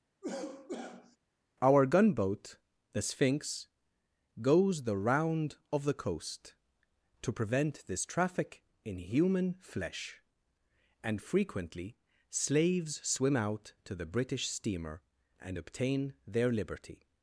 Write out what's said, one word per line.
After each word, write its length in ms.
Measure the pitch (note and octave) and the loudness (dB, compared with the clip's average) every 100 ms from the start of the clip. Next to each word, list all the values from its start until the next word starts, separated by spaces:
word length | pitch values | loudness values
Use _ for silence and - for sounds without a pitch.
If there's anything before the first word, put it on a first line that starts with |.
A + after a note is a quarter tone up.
| _ _ F#4 C#4 C4 - - A#3 - - - _ _ _ _ _ | _ _ -8 -6 -8 -10 -10 -10 -10 -14 -20 _ _ _ _ _
Our 260 | C3 C#3+ C3+ | 6 6 8
gunboat, 720 | E3 G#3+ A#2+ F#2+ G#2 - - _ _ _ | 6 6 4 0 -2 -8 -20 _ _ _
the 100 | G#2 | -4
Sphinx, 640 | - - C3+ D3 - - - _ _ _ _ _ _ - | -4 2 2 2 -4 -10 -12 _ _ _ _ _ _ -4
goes 440 | A#2 E3 G3 E3 | 4 4 4 0
the 120 | A#2 G2 | -2 0
round 600 | G#2 C#3 D#3+ D#3+ D3+ - _ | 2 2 2 0 -2 -6 _
of 100 | D3 | -2
the 100 | C#3+ | 0
coast 600 | C#3 - D#2+ - - - _ _ _ _ _ _ _ | -2 -4 -4 -6 -14 -18 _ _ _ _ _ _ _
to 120 | - | -6
prevent 500 | A2+ G#2+ B2+ D#3 - - | -4 0 2 0 -4 -6
this 160 | F#2 | -6
traffic 580 | - - F3+ - D#3+ - _ _ | -2 0 0 0 -4 -8 _ _
in 140 | A2 F#2 | -10 -10
human 580 | F2 B2 F#3 F#3 F#3 F3+ | 0 2 4 4 0 -2
flesh, 640 | - - E2 - - - _ _ _ _ _ _ _ _ | -8 -6 -6 -6 -12 -16 _ _ _ _ _ _ _ _
and 180 | A2+ G#2 | -4 -4
frequently 760 | - F#3 G3 G2+ F2 F2 F#2+ - _ _ _ | 0 0 2 -4 -6 -8 -10 -12 _ _ _
slaves 720 | - - D3 F3 F3+ D#3+ - | -4 2 4 4 2 -2 -8
swim 320 | - - C3 | -6 0 2
out 380 | C3+ G#2 G#2+ - _ | 4 2 -2 -8 _
to 120 | - F2+ | -10 -6
the 100 | E2 | -2
British 400 | A2 C3 C3 - | -2 -2 -2 -4
steamer 560 | - A#2 F2+ D#2+ D2+ _ _ _ _ | -4 -4 -4 -6 -10 _ _ _ _
and 180 | F#2 | -8
obtain 600 | F#2+ - - B2+ C3+ C#3 - - | -8 -8 -4 0 0 -2 -8 -2
their 260 | A2 B2 | 2 2
liberty. 520 | A2+ F2 D#2 - - _ _ | 2 -2 -8 -12 -18 _ _